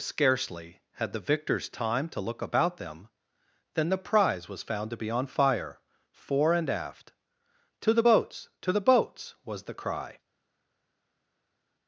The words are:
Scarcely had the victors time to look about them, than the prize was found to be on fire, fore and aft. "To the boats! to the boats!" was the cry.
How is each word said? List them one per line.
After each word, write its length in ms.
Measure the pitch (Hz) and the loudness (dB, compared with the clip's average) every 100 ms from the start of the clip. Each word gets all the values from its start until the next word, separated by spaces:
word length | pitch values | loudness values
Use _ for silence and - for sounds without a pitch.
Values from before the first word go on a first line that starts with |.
Scarcely 800 | - - 139 127 - 85 85 87 _ | -10 2 2 2 -2 -8 -12 -18 _
had 200 | - 110 | -6 -4
the 60 | 107 | -4
victors 500 | 90 151 - 107 - | -2 -2 0 -4 -4
time 400 | - 113 120 160 | -4 -2 -2 -2
to 100 | 113 | -4
look 220 | 98 117 | -6 -6
about 360 | 110 127 170 175 | -2 0 0 -2
them, 320 | 85 80 101 _ _ _ _ _ _ | -10 -10 -18 _ _ _ _ _ _
than 140 | - 156 | -4 0
the 80 | 190 | -2
prize 520 | 190 214 175 92 - | 2 4 4 0 -6
was 140 | 98 | -12
found 260 | - 104 107 | -6 -6 -4
to 80 | 113 | -6
be 120 | 110 | -4
on 180 | 117 139 | -2 -2
fire, 520 | - 135 113 78 - _ _ _ | 2 2 2 -4 -12 _ _ _
fore 420 | _ - 139 156 | _ -2 2 2
and 160 | 170 151 | 2 0
aft. 440 | 98 73 - - _ _ _ _ _ _ _ | -2 -4 -10 -20 _ _ _ _ _ _ _
"To 120 | - | 2
the 100 | 220 | 4
boats! 480 | 220 208 - - - _ | 6 4 4 -12 -18 _
to 120 | - | -2
the 80 | 196 | 2
boats!" 540 | 196 254 - - - - | 6 4 4 -8 -18 -16
was 200 | 113 101 | -10 -8
the 100 | - | -8
cry. 440 | - - 80 65 - _ _ _ _ _ _ _ _ _ _ _ _ _ _ _ _ | -6 -4 -4 -6 -14 _ _ _ _ _ _ _ _ _ _ _ _ _ _ _ _